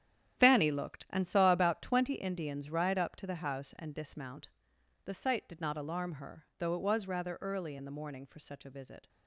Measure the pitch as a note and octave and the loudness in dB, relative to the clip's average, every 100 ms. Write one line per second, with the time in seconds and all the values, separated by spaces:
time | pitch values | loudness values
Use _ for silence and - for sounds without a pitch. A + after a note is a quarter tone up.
0 | _ _ _ _ B3+ B3+ D3+ C#3+ C#3+ - | _ _ _ _ 8 8 6 2 -4 -10
1 | - F#3+ F#3 G3+ F#3+ F3 F3 - - B3 | -4 -2 2 6 6 6 4 2 2 2
2 | B3+ C#4 F#3 E3+ D3+ C#3+ C#3+ D#3+ F3+ F#3+ | 2 -2 -4 -2 -2 -4 -2 0 0 2
3 | F3 - F#3 F3 D#3 C3+ C#3 - D#3 C#3+ | -2 -4 -6 -4 -2 -2 -6 -8 -8 -6
4 | D3+ - C3 C3+ - _ _ _ _ _ | -8 -8 -8 -10 -14 _ _ _ _ _
5 | - F#3+ C4 B3+ - D#3+ D#3 D3+ D3 F3 | -10 -4 0 -2 -4 -6 -4 -2 -4 -2
6 | F3+ C#3 C#3+ E3 _ _ E3+ F3 G3 A3 | -4 -6 -10 -14 _ _ 0 2 2 0
7 | F#3+ F3+ F3 F3 G3 G3 E3 C#3 C#3 D3 | 0 -4 -4 -4 -4 -4 -4 -8 -8 -6
8 | D3+ C3+ C#3 D3+ - C#3+ C#3 C3+ C3 - | -8 -10 -12 -14 -12 -12 -12 -12 -12 -16
9 | _ _ | _ _